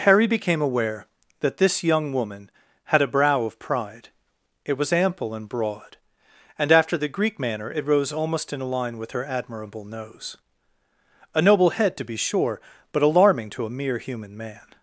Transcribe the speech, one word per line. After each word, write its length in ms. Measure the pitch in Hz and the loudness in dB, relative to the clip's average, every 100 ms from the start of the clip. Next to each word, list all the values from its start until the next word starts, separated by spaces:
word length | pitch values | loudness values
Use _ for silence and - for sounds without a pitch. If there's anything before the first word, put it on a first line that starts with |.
Harry 260 | 202 196 226 | 6 6 4
became 340 | 214 - 160 | 0 0 0
aware 460 | 147 123 113 107 - _ _ _ | 0 0 -2 -4 -14 _ _ _
that 180 | 139 - | -4 2
this 260 | 185 - | 0 2
young 300 | 165 156 151 | 0 0 0
woman 360 | 131 107 101 101 _ _ _ | -2 -4 -8 -18 _ _ _
had 160 | - 151 | 0 2
a 60 | 135 | 4
brow 360 | 135 147 139 | 2 2 2
of 140 | 113 - | -2 -8
pride. 500 | - 131 104 113 - _ _ _ _ _ | -4 -4 -4 -12 -20 _ _ _ _ _
It 120 | - 135 | -6 -4
was 160 | 143 | 0
ample 400 | 170 185 180 113 | 0 0 -2 -6
and 160 | 110 107 | -8 -6
broad 480 | 120 107 104 - - _ _ _ _ _ - | -2 -2 -4 -14 -20 _ _ _ _ _ -6
and, 100 | 147 | 6
after 240 | 160 156 | 6 6
the 120 | 160 147 | -2 -4
Greek 340 | 160 220 - | -2 -4 -2
manner, 320 | 127 107 110 | -4 -4 -6
it 140 | 160 | -6
rose 260 | 139 147 139 | 2 2 2
almost 400 | 147 160 160 - | -4 -4 -4 -6
in 80 | 135 | -6
a 60 | |
line 320 | 131 127 123 117 | -4 -4 -4 -6
with 140 | 110 | -8
her 120 | 127 | -6
admirable 640 | 139 131 117 113 107 107 | -4 -6 -6 -12 -10 -12
nose. 500 | 104 113 110 - - - _ _ _ _ _ _ _ _ _ | -12 -12 -12 -14 -16 -16 _ _ _ _ _ _ _ _ _
A 80 | 160 | 2
noble 280 | 180 202 180 | 4 6 4
head, 260 | - 156 | 4 -2
to 80 | - | -2
be 140 | 113 113 | -8 -6
sure, 420 | - 202 131 104 - - _ | -4 0 -2 -4 -12 -20 _
but 100 | - | 2
alarming 480 | 147 165 202 139 107 | 4 6 6 4 -6
to 140 | - | -8
a 40 | 110 | -6
mere 280 | 123 139 120 | -4 -4 -4
human 380 | - 117 101 | -6 -10 -10
man. 240 | 104 113 104 - _ | -12 -12 -14 -20 _